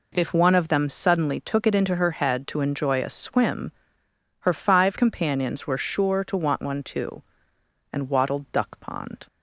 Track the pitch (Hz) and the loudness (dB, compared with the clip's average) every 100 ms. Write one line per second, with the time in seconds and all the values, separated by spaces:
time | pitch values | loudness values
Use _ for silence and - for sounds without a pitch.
0 | _ - 170 165 175 185 165 147 147 - | _ -2 0 4 6 4 2 0 0 0
1 | 185 175 151 139 - 220 220 202 190 175 | 2 2 2 -2 -2 0 2 2 0 0
2 | 175 - 143 127 139 151 143 143 143 131 | 0 0 0 0 -4 -2 -2 0 0 0
3 | - - - 247 214 - - _ _ _ | -2 -8 -2 0 0 -2 -10 _ _ _
4 | _ _ _ _ 185 170 - 185 190 - | _ _ _ _ -2 0 4 4 4 2
5 | 240 - 156 135 131 139 - 131 - - | 0 2 -2 0 -2 -4 -4 -4 -4 -2
6 | 196 190 190 190 151 139 143 139 - - | 0 0 -2 -2 0 -2 -4 -6 -4 -6
7 | 117 - _ _ _ _ _ _ _ - | -6 -10 _ _ _ _ _ _ _ -6
8 | 135 135 135 143 143 - 104 - - 50 | 0 0 0 -2 -2 -4 -4 -10 -12 -10
9 | - - - _ | -10 -12 -18 _